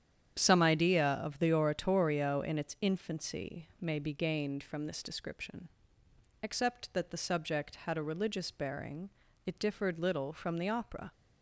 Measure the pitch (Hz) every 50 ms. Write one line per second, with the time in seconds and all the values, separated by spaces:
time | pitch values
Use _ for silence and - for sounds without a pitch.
0 | _ _ _ _ _ _ _ - - - 185 175 165 160 160 151 165 175 185 165
1 | 147 143 139 - - 156 139 139 170 165 160 156 156 151 151 - - 185 190 190
2 | 175 156 151 143 143 143 143 143 - - 160 151 143 - - _ - 196 190 175
3 | - - - 156 - - - - - - - 165 160 - - _ 180 165 156 151
4 | 143 156 143 - 170 160 156 151 143 139 139 139 - - - 147 151 156 151 -
5 | - - - - - - - - - - - - 180 - _ _ - _ _ _
6 | _ - - - - _ _ _ - 208 - - 254 247 247 - - - - 185
7 | 170 - - 170 - - 180 165 156 - 160 147 147 - - - - - 160 160
8 | 151 151 160 175 214 220 208 185 170 - - - 147 135 135 143 - - 143 156
9 | 185 202 _ _ _ - _ _ _ 185 - - - 208 208 - 208 185 170 165
10 | 165 185 175 147 135 143 160 - - 175 165 170 175 202 220 240 226 - - -
11 | - - _ _ _ _ _ _